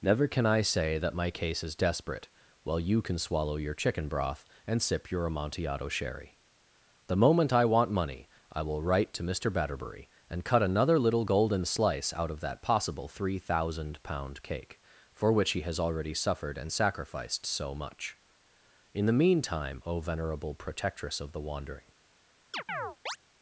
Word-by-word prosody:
Never 105 +9 +5
can 125 -4 +2
I 110 0 +5
say 80 -6 +2
that 80 - -1
my 85 0 -1
case 85 -1 -3
is 80 -1 -6
desperate 85 -1 -1 0.4
while 80 +1 -1
you 105 +7 +2
can 90 -2 -3
swallow 75 -3 -1
your 75 0 -4
chicken 75 - 0
broth 70 -2 -3 0.2
and 115 +2 0
sip - - 0
your 85 -2 0
Amontillado 75 -1 -4
sherry. - - -5 0.7
The 90 - -1
moment 140 - +7
I 120 0 +7
want 115 0 +5
money, 75 -10 -2 0.2
I 80 - -3
will 75 -1 -3
write 90 +3 +3
to - - -4
Mister 90 +1 0
Batterbury, 75 -6 -4 0.2
and 90 +2 -6
cut 120 -3 +5
another 105 - +5
little 115 -4 +4
golden 100 -2 +3
slice 80 - +2
out 85 0 -2
of 75 -1 -8
that - - -6
possible - - 0
three 95 -1 -3
thousand 80 -3 -2
pound 70 0 -7
cake, - - -9 0.3
for 110 +1 +3
which 105 -3 +4
he - - -2
has 85 0 -4
already 80 -2 -2
suffered 80 - -1
and 80 +2 -7
sacrificed - - -1
so 70 0 -2
much. 70 0 -8 0.8
In 105 +1 +1
the 115 - +5
meantime, 115 - +3
O 85 0 -2
venerable 80 -2 -4
protectress - - -5
of 70 +1 -10
the - - -6
wandering 75 -2 -9
85 Hz, 165 wpm, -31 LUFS, 75-105 Hz, 0.8 s, moment